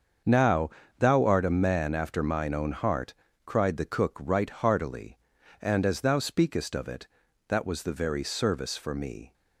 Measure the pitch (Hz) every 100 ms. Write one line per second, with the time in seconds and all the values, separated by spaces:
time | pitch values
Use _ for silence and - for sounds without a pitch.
0 | _ _ - 123 127 82 80 - - _
1 | 123 139 117 95 90 87 95 90 76 80
2 | 80 87 78 80 78 73 76 71 113 71
3 | 64 _ _ _ - 117 98 80 78 -
4 | 95 - 73 95 104 - 117 98 76 62
5 | 53 - _ _ _ - 104 101 98 90
6 | 131 143 - - 165 87 - 67 64 62
7 | - _ _ _ _ 104 92 82 87 69
8 | 82 73 69 - 117 80 67 - - 71
9 | 69 55 60 _ _ _